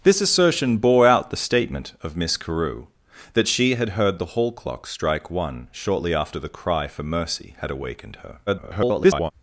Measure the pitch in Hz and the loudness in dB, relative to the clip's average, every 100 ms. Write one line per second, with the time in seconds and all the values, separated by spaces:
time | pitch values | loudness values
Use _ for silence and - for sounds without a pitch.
0 | 190 196 202 - 175 - 131 110 123 123 | 4 4 2 4 4 2 0 2 4 6
1 | 120 120 - - - 123 - 69 - - | 6 6 0 -8 0 0 0 -6 -10 -12
2 | 82 80 82 - - 82 78 58 64 _ | -10 -4 -4 -4 -4 -2 -2 -6 -16 _
3 | _ - - 113 110 - 127 123 113 98 | _ -20 -2 0 0 2 0 0 -2 0
4 | 101 90 90 - 117 117 - 62 - - | 0 0 -4 -2 -2 -4 -10 -10 -12 -4
5 | 80 78 - 87 80 62 62 - - 95 | -2 -2 -4 -4 -4 -8 -14 -8 -2 -2
6 | 85 80 76 78 67 - 95 82 71 - | 0 -2 -2 -6 -10 -6 -2 -2 -2 -8
7 | 76 82 80 - - - - 67 69 - | -4 -4 -4 -8 -12 -12 -10 -8 -8 -12
8 | - - - - - 95 - 87 123 101 | -16 -18 -18 -8 -4 -4 -6 -2 0 4
9 | 190 156 82 _ | 4 4 -2 _